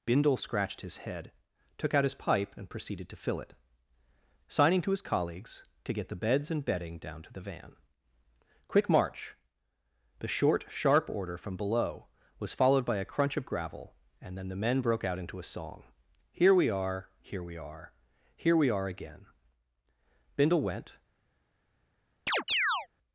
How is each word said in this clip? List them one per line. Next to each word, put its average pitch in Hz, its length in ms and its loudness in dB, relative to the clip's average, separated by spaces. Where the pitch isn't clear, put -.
Bindle 139 320 4
scratched - 440 -2
his - 160 -8
head, 92 340 -8
took - 160 -2
out 139 120 4
his 135 100 -2
pipe 104 420 0
and 104 120 -12
proceeded 95 400 -8
to - 60 -12
fill 98 240 -4
it, - 140 -12
signing 170 340 4
to 196 100 -2
his 190 100 0
colleagues 90 640 -4
to - 100 -4
get 98 160 -4
the - 60 -6
beds 127 340 0
and 151 160 -2
bedding 85 320 -2
down 80 260 -10
to - 100 -20
the 92 80 -10
van. 92 340 -12
"Quick - 220 4
march!" - 460 2
The - 80 -6
short - 420 2
sharp 147 400 2
order 87 280 -6
from 95 180 -6
below 101 520 -2
was 104 140 -4
followed 131 320 4
by 113 120 0
a 98 80 -2
crunch - 320 0
of 135 80 -4
gravel, 82 500 -6
and 92 180 -8
then 95 100 -6
the 95 80 -6
men 117 260 0
broke 117 220 0
out 92 160 -2
into 90 200 -8
a 90 40 -8
song, - 400 -8
"Here 190 220 4
we 170 160 4
are, 95 400 -2
here 92 220 -6
we 85 140 -10
are, 76 360 -12
here 170 220 2
we 147 120 4
are 98 180 0
again." 82 400 -10
Bindle 156 260 4
went 101 360 -4